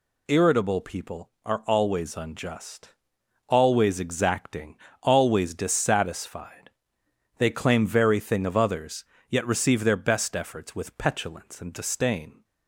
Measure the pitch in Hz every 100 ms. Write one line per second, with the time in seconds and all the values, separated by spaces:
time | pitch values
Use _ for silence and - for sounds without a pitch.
0 | _ _ - 147 170 123 101 92 - 95
1 | - 87 - _ - 110 - 110 107 95
2 | 80 - 80 78 87 82 - - - _
3 | _ _ _ _ _ 127 127 123 107 92
4 | 87 85 95 92 - 78 78 - - _
5 | - 135 131 107 87 80 95 - - 104
6 | 95 - - 87 92 - - _ _ _
7 | _ _ _ _ 117 - 131 120 104 117
8 | 113 104 - 104 95 98 113 87 78 -
9 | - _ _ 120 117 113 - 123 107 98
10 | 117 110 - 87 82 85 - - - -
11 | 151 - 87 80 _ - 85 - - -
12 | 123 92 76 - _ _